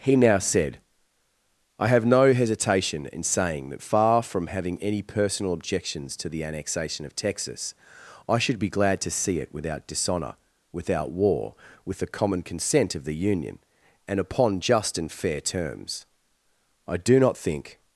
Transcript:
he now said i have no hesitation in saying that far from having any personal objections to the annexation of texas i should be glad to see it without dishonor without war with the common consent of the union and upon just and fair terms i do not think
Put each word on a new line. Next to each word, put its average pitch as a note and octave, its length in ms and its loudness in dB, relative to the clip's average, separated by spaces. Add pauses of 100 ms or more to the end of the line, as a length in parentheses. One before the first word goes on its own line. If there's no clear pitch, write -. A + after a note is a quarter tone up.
he C3+ 120 6
now A#2 240 8
said D#2 400 0 (960)
i G#2+ 100 0
have A#2+ 180 4
no C3 280 6
hesitation G#2 760 0
in - 180 -10
saying D#2 460 -2
that - 120 -12
far A2+ 400 4
from F2 240 -4
having F2 340 -6
any G#2 220 -2
personal G2+ 500 -2
objections D#2 680 -6
to E2+ 100 -8
the D#2 160 -6
annexation D#2 600 -6
of C#2+ 120 -12
texas - 580 -6 (540)
i A2+ 100 2
should A2+ 220 0
be G2+ 80 0
glad G2 320 2
to F2 100 -4
see E2+ 300 -2
it - 120 -10
without D2+ 360 -8
dishonor E2 460 -4 (360)
without E2+ 400 -2
war E2 460 0 (280)
with C3 140 -6
the F2+ 80 -2
common F#2+ 360 -2
consent F#2+ 520 0
of D2+ 80 -8
the D#2 120 -6
union D#2+ 440 -2 (480)
and G2 140 -2
upon G2 400 0
just A2 380 0
and D#2+ 120 -6
fair D2+ 300 -4
terms C2 640 -8 (800)
i F2 100 -4
do A#2 220 6
not C3 180 4
think - 440 -6 (160)